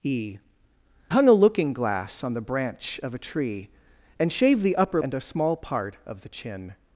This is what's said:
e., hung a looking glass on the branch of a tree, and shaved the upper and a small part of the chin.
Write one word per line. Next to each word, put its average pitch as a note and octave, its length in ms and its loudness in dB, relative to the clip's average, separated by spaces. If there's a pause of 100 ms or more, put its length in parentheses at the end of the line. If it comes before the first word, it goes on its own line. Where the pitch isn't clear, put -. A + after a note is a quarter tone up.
e., A2 360 -4 (680)
hung C4 200 6
a A#3 40 10
looking G3 400 4
glass G#2 520 -4
on B2 100 -4
the A#2 60 -4
branch B2+ 640 -6
of B2 100 -8
a B2+ 40 -10
tree, A2 520 -6 (480)
and E3 140 0
shaved B3+ 320 4
the F#3+ 100 2
upper F#3 280 2
and C3+ 100 -4
a C3 100 -6
small D#3+ 340 -2
part G#2+ 500 -6
of F#2+ 160 -12
the - 80 -18
chin. G2 460 -12 (200)